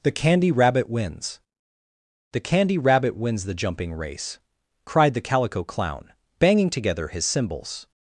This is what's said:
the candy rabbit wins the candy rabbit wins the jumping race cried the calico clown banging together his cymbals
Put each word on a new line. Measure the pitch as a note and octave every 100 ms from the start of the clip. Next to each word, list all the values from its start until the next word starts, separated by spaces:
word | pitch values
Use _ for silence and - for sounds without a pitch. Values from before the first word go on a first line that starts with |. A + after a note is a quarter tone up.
the | D3
candy | - D#3 F3+ F3+
rabbit | B2 B2 B2+ A#2
wins | A#2 F#2+ D#2 - - _ _ _ _ _ _ _ _ _
the | B2
candy | - E3+ G3 F#3
rabbit | C3 C3 B2+
wins | G2 A#2 A2
the | F#2
jumping | F2 G2+ E2+ F2
race | E2 D#2 C#2+ - - _ _ _ _
cried | - D#3+ D3+
the | A#2
calico | - C3+ A#2 G2
clown | E2+ - F2 C#2 - _ _ _
banging | E3+ G#3 F#3
together | C#3 G#2 F2 D#2
his | E2+
cymbals | - D3 A2 D2+ - - - _ _